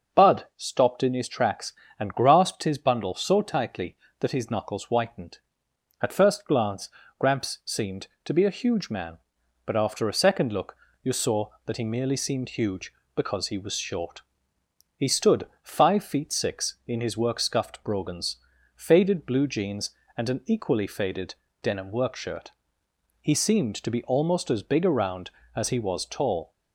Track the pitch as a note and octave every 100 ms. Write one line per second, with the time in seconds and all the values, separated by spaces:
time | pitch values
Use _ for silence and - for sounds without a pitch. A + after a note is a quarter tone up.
0 | _ - F#3+ B2 - _ - - B2 -
1 | C3 B2+ A#2+ - A2+ G2 - _ - -
2 | G#2 - B2+ E3 F#3 - D#3 C#3 - A#2+
3 | G2 - - G3 G#3 D3+ A2+ - F2+ _
4 | _ _ C3 C#3 A2+ G#2+ - G2+ - A#2
5 | A#2 - E2+ - _ _ _ _ _ _
6 | - - G3+ G3 - C#3 G#2 G2 - -
7 | - _ C3 C#3 - - - - G2+ F#2+
8 | - _ - D3 G3 - A#3+ A3+ - G2+
9 | E2+ E2+ _ _ _ _ - G#2+ G#2+ -
10 | A2 - F#3+ F#3+ C3+ G2+ - _ _ _
11 | C3 B2+ - G#2+ G#2+ _ - A2 A2 A#2+
12 | C3+ C3+ - C3+ B2 - G#2+ F#2 - _
13 | _ - - G2 - G2+ G2+ - - F#2
14 | E2+ - _ _ _ _ _ _ _ _
15 | C3+ - G#3+ B2+ - _ - - D#3 G3+
16 | - C#3+ D#3 - F#2 - - - - A#2
17 | A#2 G#2+ A#2 A#2 - A#2+ - - - G2+
18 | F#2 F2 - - _ _ _ _ - E3
19 | G3 F#3 - B2+ C#3 - G2+ G2+ - _
20 | _ - A#2+ C3 - A3 - A#2 G2+ -
21 | F#2+ F#2 F2+ - _ _ A#2+ G2+ F#2+ A2+
22 | B2+ - - E2+ - _ _ _ _ _
23 | _ _ - D3 - A3 A#2+ F#2+ - A2+
24 | - C3 E3 F3 - A2+ - C#3+ F#3 C3
25 | F#2+ F#2 F2+ _ _ - A2 B2 G#2 F2
26 | - - C3+ F2 D2+ _ _